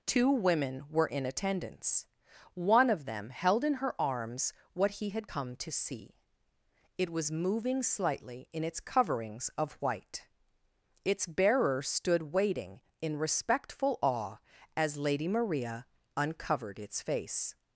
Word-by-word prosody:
Two 250 +1 +5
women 150 - +2
were 160 +1 +3
in 140 -2 -3
attendance. 190 +8 -1 0.5
One 220 +8 +6
of 180 -11 +1
them 110 -3 -6
held 185 - +3
in 300 -1 +3
her 265 0 -2
arms 125 -2 -1 0.2
what 195 +2 +3
he 205 0 -4
had 220 +1 -5
come 130 -8 -6
to - - -6
see. - - -4 0.8
It 185 -1 +1
was 165 -2 -1
moving 220 +11 0
slightly 135 - -1
in 160 -1 -3
its 165 0 -3
coverings 115 - +1
of 155 -1 -1
white. - - -4 0.7
Its 195 -1 +1
bearer 190 - +4
stood 160 +1 +1
waiting 185 - 0 0.2
in 155 -2 -2
respectful 235 - +1
awe 120 -8 0 0.4
as 155 -2 +1
Lady 145 +2 0
Maria 145 - -1 0.3
uncovered 135 -8 -2
its 105 -1 -5
face. - - -2
160 Hz, 135 wpm, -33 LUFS, 135-200 Hz, 0.8 s, One